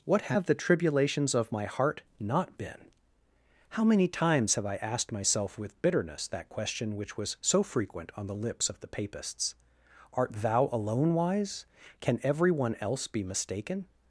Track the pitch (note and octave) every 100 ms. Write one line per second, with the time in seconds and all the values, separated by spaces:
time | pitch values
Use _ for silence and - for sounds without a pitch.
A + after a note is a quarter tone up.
0 | - G3+ - G#3 F3 D3 - E3+ E3 C#3+
1 | C#3+ - C#3 B2 A2+ G#2+ G#2 - C#3+ -
2 | _ _ G#2 D3 - - - - - _
3 | _ _ _ _ _ _ _ - A3 G#3+
4 | F3+ - E3 D3+ G#2+ - G2+ G2 A2 A#2
5 | - G#2 G2 A2 G2+ - G#2 _ F3 F3
6 | E2 D2 - F#2 - - G#2+ - A2 G#2
7 | G2+ - G#2 - - F#3+ G3+ C3 G2 E2+
8 | E2 - G2+ G2+ A2+ - - G2+ - -
9 | G2+ D2 - - - - _ _ _ -
10 | - - B2+ G#2+ A2 A#2 C#3 A#2 G#2 A#2
11 | D#3+ E3 F3 G3+ G3+ - - _ - -
12 | - A#2+ C3+ D3 F3+ D#3 A#2+ G#2 G#2 C3+
13 | - A2 F#2 F#2+ - F#2+ - F#3+ F3+ _
14 | _